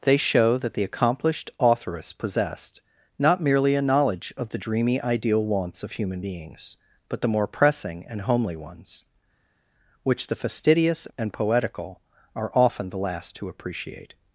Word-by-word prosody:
They 135 0 +5
show 115 -4 +4
that 120 -3 -5
the 105 - -1
accomplished 125 +10 0
authoress 120 - +2
possessed, - - -3 0.4
not 170 +6 +4
merely 140 -1 +3
a 140 - +1
knowledge 135 -9 +1
of 120 - -6
the - - -5
dreamy 115 +3 0
ideal 115 -3 +1
wants 95 -4 -1
of - - -8
human 95 -4 -5
beings, 90 -4 -6 0.3
but - - -6
the 120 - +2
more 105 -1 +1
pressing 145 - +1
and 105 -4 -8
homely 115 -6 0
ones, 80 +2 -6 1.0
which - - +1
the - - -2
fastidious 165 +1 +4
and 110 -3 -3
poetical 110 +2 -2 0.3
are - - -4
often 125 -6 +3
the 95 - -8
last 90 -3 -3
to - - -8
appreciate. - - -10
115 Hz, 155 wpm, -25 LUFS, 100-135 Hz, 1.0 s, They